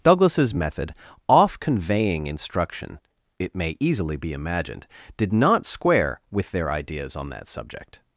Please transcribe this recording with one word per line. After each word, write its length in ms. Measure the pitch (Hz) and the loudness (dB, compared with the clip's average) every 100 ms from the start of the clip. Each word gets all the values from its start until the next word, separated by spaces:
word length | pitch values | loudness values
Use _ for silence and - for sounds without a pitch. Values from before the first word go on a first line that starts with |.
Douglas's 500 | 160 180 185 - 131 | 6 6 6 4 0
method 400 | 92 78 - 73 - - - - | 0 -4 -4 -8 -10 -20 -10 4
off 300 | 143 196 - | 6 6 0
conveying 680 | - 117 82 104 107 82 73 | -2 -2 0 0 2 0 -4
instruction, 720 | 76 - 92 82 - - 80 _ _ _ _ | -8 -6 -4 -4 -6 -12 -14 _ _ _ _
it 160 | 92 | -6
may 220 | 92 82 78 | -4 -4 -2
easily 360 | 156 123 80 76 | 0 0 -2 -4
be 160 | 82 | -6
imagined, 560 | 71 80 87 80 - - - - - | -6 -4 -4 -4 -10 -16 -20 -20 -4
did 140 | 101 | 0
not 340 | 110 147 226 | 4 4 2
square 560 | - - 175 147 73 60 _ | 0 -2 2 4 2 -4 _
with 220 | 101 - | -4 -2
their 180 | 92 78 | -4 -2
ideas 440 | 76 71 76 67 73 | -4 -6 -8 -8 -8
on 140 | 69 | -10
that 180 | 60 - | -10 -10
subject. 520 | - 58 - - - _ | -12 -12 -16 -18 -20 _